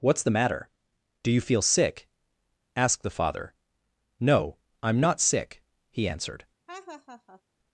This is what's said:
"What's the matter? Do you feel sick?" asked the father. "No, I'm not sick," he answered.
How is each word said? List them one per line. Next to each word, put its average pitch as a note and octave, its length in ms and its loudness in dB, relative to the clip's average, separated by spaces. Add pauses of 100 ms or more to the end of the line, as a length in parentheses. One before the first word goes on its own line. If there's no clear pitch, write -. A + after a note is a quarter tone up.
"What's C#3 200 2
the C3 100 0
matter? A2 380 0 (560)
Do A#2+ 60 2
you A#2+ 100 4
feel A2+ 200 2
sick?" - 480 0 (680)
asked B2 260 0
the - 160 -6
father. - 380 -4 (680)
"No, A#2+ 380 2 (240)
I'm A#2 180 2
not E3 200 0
sick," - 420 -2 (260)
he G#2+ 200 -2
answered. - 380 -8 (1300)